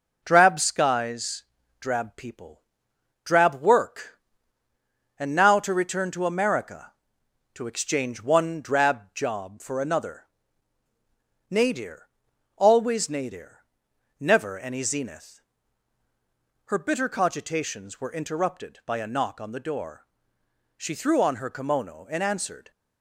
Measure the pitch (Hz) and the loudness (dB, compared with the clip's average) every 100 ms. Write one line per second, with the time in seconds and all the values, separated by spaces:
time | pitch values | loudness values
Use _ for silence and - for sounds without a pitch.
0 | _ _ - 170 185 160 - - 143 123 | _ _ 6 8 8 6 -4 2 2 2
1 | 117 117 - - _ _ _ _ 131 120 | -2 -6 -8 -10 _ _ _ _ -4 -2
2 | 110 - 120 - 82 76 _ _ _ _ | -4 -10 -16 -14 -20 -20 _ _ _ _
3 | _ _ - 170 170 139 151 143 113 - | _ _ 2 6 6 4 4 4 4 -12
4 | - _ _ _ _ _ _ _ _ _ | -20 _ _ _ _ _ _ _ _ _
5 | _ _ 143 156 196 202 202 185 180 185 | _ _ -4 4 6 4 2 -2 -2 -4
6 | 185 175 175 175 208 156 - 82 - _ | -6 -4 -4 0 0 0 -4 -18 -20 _
7 | _ _ _ _ _ - 117 - - 147 | _ _ _ _ _ -10 -10 -8 -2 -2
8 | 127 110 113 165 165 165 123 139 143 123 | -2 -8 2 2 2 -8 -2 2 2 0
9 | 98 - 131 107 92 104 - 131 143 165 | -8 -6 -4 -4 -10 -16 -8 -6 -2 -2
10 | 107 78 _ _ _ _ _ _ _ _ | -4 -14 _ _ _ _ _ _ _ _
11 | _ _ _ _ _ 196 254 165 98 78 | _ _ _ _ _ 0 0 0 -10 -14
12 | _ _ _ _ _ _ 202 233 226 226 | _ _ _ _ _ _ 8 8 4 -2
13 | 170 147 127 92 76 _ _ _ _ _ | -2 -4 -6 -10 -16 _ _ _ _ _
14 | _ _ 143 214 101 95 127 127 127 143 | _ _ 2 2 2 -10 -8 -6 -4 -4
15 | 117 78 - - _ _ _ _ _ _ | -6 -12 -20 -20 _ _ _ _ _ _
16 | _ _ _ _ _ _ _ 202 - 302 | _ _ _ _ _ _ _ -6 -2 -2
17 | 262 - 180 151 - 160 143 110 98 - | -2 0 0 -2 -4 -4 -4 -10 -14 -12
18 | 127 160 156 156 180 - 87 - - 117 | -10 -8 -8 -2 -2 -4 -16 -14 -8 -6
19 | 110 131 110 - 107 127 143 139 82 76 | -4 -4 -4 -6 -12 -10 -8 -8 -8 -14
20 | _ _ _ _ _ _ _ _ - 151 | _ _ _ _ _ _ _ _ -10 -6
21 | 277 320 170 117 127 - 135 147 95 78 | 0 2 2 -2 -8 -8 -2 -2 -2 -14
22 | 98 160 196 202 - 69 - _ _ _ | -10 -4 -2 -4 -8 -12 -20 _ _ _